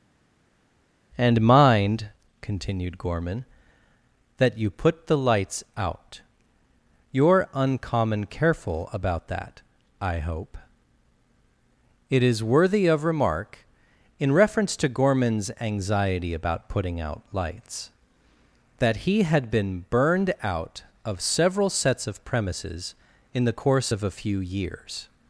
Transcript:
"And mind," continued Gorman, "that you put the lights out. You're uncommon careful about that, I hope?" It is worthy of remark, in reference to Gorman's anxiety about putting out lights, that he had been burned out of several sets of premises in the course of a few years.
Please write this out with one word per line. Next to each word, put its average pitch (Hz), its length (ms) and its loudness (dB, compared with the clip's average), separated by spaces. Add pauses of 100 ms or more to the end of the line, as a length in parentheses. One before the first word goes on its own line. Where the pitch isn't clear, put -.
(1200)
"And 120 220 4
mind," 113 680 6 (320)
continued 92 580 -6
Gorman, 87 460 -4 (920)
"that 120 180 2
you 107 140 0
put - 360 0
the 160 100 2
lights 117 460 0 (140)
out. - 460 -8 (880)
You're 170 420 4
uncommon 117 760 0
careful 101 680 -2
about 92 360 -4
that, - 320 -10 (400)
I 85 200 -4
hope?" 82 360 -8 (1500)
It 131 140 4
is 117 200 2
worthy 180 440 4
of 156 180 2
remark, 110 540 -2 (600)
in 135 140 0
reference 202 440 2
to 151 120 0
Gorman's 123 640 0 (100)
anxiety 98 720 -2
about 85 360 -6
putting 90 300 -4
out 76 320 -8
lights, 90 600 -8 (880)
that 113 200 0
he 202 240 0
had 151 280 0
been 98 300 -2 (100)
burned 175 420 2 (100)
out 85 420 -6 (200)
of 101 160 -6
several 185 480 0
sets - 380 -2
of - 180 -10
premises 87 720 -6 (400)
in 123 100 2
the 117 80 2
course 131 400 0
of 107 140 -2
a 95 60 0
few 101 280 -4
years. - 720 -8 (180)